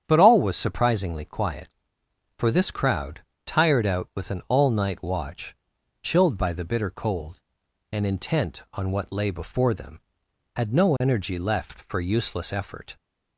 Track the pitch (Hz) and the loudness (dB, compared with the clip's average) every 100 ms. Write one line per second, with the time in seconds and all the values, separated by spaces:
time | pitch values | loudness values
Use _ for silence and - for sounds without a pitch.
0 | - 156 202 226 104 - - - 120 113 | 4 8 8 8 2 0 -2 0 0 2
1 | 92 80 78 - 98 76 - _ _ _ | -2 -6 -8 -4 -4 -4 -16 _ _ _
2 | _ _ _ _ 117 143 - - 135 90 | _ _ _ _ 0 2 0 -2 -2 -2
3 | 71 80 _ _ - - 165 135 104 92 | -6 -12 _ _ -2 2 4 4 2 0
4 | 90 - - 95 - 131 139 107 98 92 | -4 -8 -6 -6 0 2 2 2 0 -2
5 | 85 90 71 - - _ _ _ _ _ | -4 -4 -4 -10 -16 _ _ _ _ _
6 | - 170 185 98 90 85 87 117 101 - | 0 2 2 2 -2 -2 -4 -2 -4 -4
7 | 113 90 78 - _ _ _ _ _ 107 | -4 -4 -6 -14 _ _ _ _ _ -2
8 | 101 95 - 160 92 - - - 95 98 | 0 -2 0 0 -2 -6 -10 -6 -2 -2
9 | - 98 104 87 82 - 127 98 78 76 | -4 -4 -4 -4 -6 0 0 0 -8 -18
10 | _ _ _ _ _ - 110 131 196 135 | _ _ _ _ _ -6 0 2 2 2
11 | 127 120 95 87 92 101 - - - 95 | 2 2 0 -4 -2 -2 -4 -18 -6 -4
12 | 87 113 - - - 101 - - - - | 0 0 0 -4 -4 -6 -8 -14 -16 -20
13 | _ _ _ | _ _ _